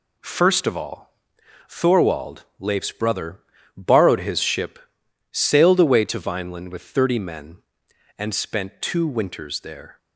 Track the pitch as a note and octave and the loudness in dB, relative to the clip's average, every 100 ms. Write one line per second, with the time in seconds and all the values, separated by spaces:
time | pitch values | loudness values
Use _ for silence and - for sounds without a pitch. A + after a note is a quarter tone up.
0 | _ _ - - F3+ - - F2 D2+ C#2+ | _ _ -14 0 2 2 -2 -4 -8 -12
1 | _ _ _ _ _ - _ - E3+ F#3 | _ _ _ _ _ -20 _ -2 4 4
2 | B2 D2 C2 C#2+ _ _ G2 G2+ - - | 4 0 -6 -14 _ _ -4 -2 -4 -2
3 | A2+ G2 E2 F2+ _ _ _ - F#2+ C3+ | -2 -2 -6 -12 _ _ _ -12 4 6
4 | E3+ A2 F2+ F2 - - F2 - _ _ | 6 4 -2 -4 -4 -4 -6 -10 _ _
5 | _ _ _ - - D3 E3+ F#3 D#3 A#2+ | _ _ _ -6 2 6 6 6 6 4
6 | G#2+ A2 G2 F2+ F2+ F2 F2+ F2 - C#3 | 2 -4 -4 -6 -6 -8 -10 -12 -6 0
7 | C3 A#2+ F2+ D#2+ D2 E2+ _ _ _ _ | 0 0 -4 -8 -14 -20 _ _ _ _
8 | _ - G#2+ - - G#2+ F#2+ _ - E3+ | _ -8 -6 -6 -4 -4 -6 _ -4 -2
9 | E3 A#2 F#2+ - D2+ - D#2+ D2+ D#2 - | -2 -2 -4 -8 -10 -10 -12 -14 -18 -20
10 | _ | _